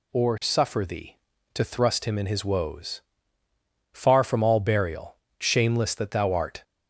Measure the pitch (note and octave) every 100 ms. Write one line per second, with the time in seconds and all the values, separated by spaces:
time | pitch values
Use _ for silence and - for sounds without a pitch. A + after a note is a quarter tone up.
0 | _ B2 A#2+ A2+ - - C#3 A2+ F2+ E2
1 | E2 _ _ _ _ - A#2 - A#2+ -
2 | - G#2 G2 G#2 G2 F#2+ D#2 D2 - -
3 | _ _ _ _ _ _ _ _ _ -
4 | C3+ C3+ B2+ A2+ A2 A2+ G2+ G#2 F2+ D#2
5 | - _ _ _ - C3 A#2 A#2 A2 -
6 | G#2+ A2 G2+ F2+ D#2 - _ _